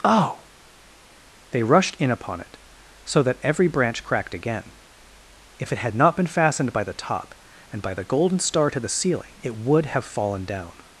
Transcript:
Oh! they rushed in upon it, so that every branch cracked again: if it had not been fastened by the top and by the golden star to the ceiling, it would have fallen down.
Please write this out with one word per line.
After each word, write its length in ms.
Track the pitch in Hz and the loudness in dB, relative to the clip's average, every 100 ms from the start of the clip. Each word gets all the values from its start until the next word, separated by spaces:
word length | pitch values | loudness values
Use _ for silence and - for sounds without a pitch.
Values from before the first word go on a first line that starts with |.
Oh! 360 | 208 220 156 - - - - - - - - - - - - | 4 4 2 -4 -16 -20 -20 -20 -20 -20 -20 -20 -20 -20 -6
they 120 | 127 | -2
rushed 320 | 110 165 180 - | 4 4 4 -2
in 100 | 139 | 0
upon 320 | 117 - 87 | 0 -4 -10
it, 160 | - - - - - - | -12 -20 -20 -20 -20 -20
so 160 | - 156 | 0 2
that 160 | 127 123 | 2 0
every 240 | 135 151 180 | -2 2 2
branch 360 | 147 120 120 | 2 0 -2
cracked 300 | - 113 - | -2 -4 -2
again: 380 | 90 113 110 - - - - - - - - - - | -8 -6 -6 -10 -20 -20 -20 -20 -20 -20 -20 -20 -12
if 120 | 127 | -6
it 60 | 139 | -4
had 160 | 123 | -2
not 240 | 107 160 170 | 4 4 4
been 80 | |
fastened 480 | 180 - 156 139 127 | -2 2 2 2 -2
by 100 | 110 | -2
the 100 | 104 | -4
top 420 | - - 104 - - - - - | -8 -6 -6 -6 -20 -20 -20 -12
and 120 | 107 | -8
by 100 | 98 | -8
the 100 | 95 | -8
golden 360 | 92 131 180 180 | -2 0 2 0
star 320 | - 165 147 | 0 0 0
to 80 | 135 | 0
the 100 | 113 | -4
ceiling, 440 | - 185 151 - - | -2 -2 -2 -6 -10
it 120 | 127 | -8
would 300 | 110 117 156 151 | -4 2 2 2
have 180 | 135 | -4
fallen 380 | - - 104 98 | -4 -4 -2 -2
down. 380 | 92 95 87 - - - | -6 -8 -10 -18 -20 -20